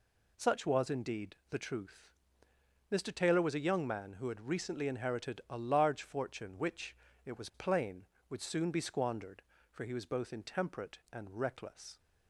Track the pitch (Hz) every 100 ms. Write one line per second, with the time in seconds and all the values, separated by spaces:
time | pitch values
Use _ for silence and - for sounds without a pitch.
0 | _ _ _ _ 240 - 170 131 131 135
1 | 120 110 101 - _ 131 - 120 98 -
2 | - _ _ _ _ _ _ _ _ 196
3 | - - 175 175 165 147 151 190 135 104
4 | 98 98 127 95 113 175 - 147 143 123
5 | 127 120 - 117 - 120 120 143 151 139
6 | - 139 127 - 101 95 165 - - -
7 | - _ - 120 110 _ - 185 110 92
8 | 92 _ _ 123 - 160 170 170 - -
9 | 123 113 95 98 _ _ _ - 117 123
10 | 110 127 120 117 - - 92 - 98 -
11 | _ 120 101 101 131 - - - - -
12 | _ _